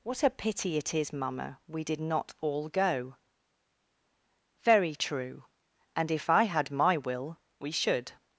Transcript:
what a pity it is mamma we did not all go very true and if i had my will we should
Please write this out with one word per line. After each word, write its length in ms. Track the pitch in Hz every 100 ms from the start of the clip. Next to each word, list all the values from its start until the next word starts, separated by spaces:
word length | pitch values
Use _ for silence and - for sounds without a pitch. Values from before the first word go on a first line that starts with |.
what 200 | 220 254
a 60 | 269
pity 480 | - 220 - 185 151
it 160 | -
is 200 | 160 151
mamma 460 | 143 131 131 135 135 -
we 160 | 160
did 180 | 156 151
not 340 | 156 160 - -
all 280 | 156 143 151
go 480 | 185 190 135 127 131 _ _ _ _ _ _ _ _ _ _ _ _ _ _
very 340 | 233 214 170
true 500 | 151 - 139 127 131 - _ _ _ _
and 160 | - 160
if 200 | 156 -
i 140 | 170
had 260 | 220 165 143
my 260 | 139 165 170
will 420 | 127 127 143 165 _ _
we 100 | 147
should 420 | 165 - 135 127 - _